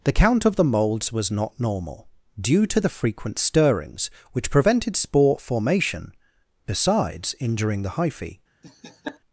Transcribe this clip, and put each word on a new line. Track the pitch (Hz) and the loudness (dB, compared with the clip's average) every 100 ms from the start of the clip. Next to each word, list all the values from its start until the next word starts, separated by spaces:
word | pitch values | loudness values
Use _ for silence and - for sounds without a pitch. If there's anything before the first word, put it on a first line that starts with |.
The | - | 2
count | - 202 240 | 4 4 4
of | 220 | 2
the | 190 | 2
molds | 160 110 107 110 - | 2 2 0 0 -2
was | 113 101 | -2 -2
not | 104 107 - | -2 -6 -4
normal, | 117 98 82 67 - _ _ - | -4 -4 -8 -14 -20 _ _ -6
due | 107 175 | 0 2
to | 214 220 | 2 0
the | 185 | 0
frequent | - 120 - - - | -2 -4 -4 -8 0
stirrings, | - 160 151 98 73 - - - _ | 2 4 4 2 -4 -6 -6 -6 _
which | 127 - | -6 2
prevented | 143 165 240 226 | 4 4 2 0
spore | - - 143 139 - | 0 2 4 4 2
formation, | - 120 110 190 - 82 98 _ _ _ _ _ - | -2 -2 0 0 -2 -6 -12 _ _ _ _ _ -4
besides | 98 - 214 98 80 - - | 0 2 2 -2 -4 -6 -4
injuring | 123 113 107 104 | -4 -2 -2 -2
the | 98 | -4
hyphae. | - 170 - 82 - _ _ - _ - _ - - _ | -4 -4 -4 -14 -14 _ _ -20 _ -20 _ -16 -16 _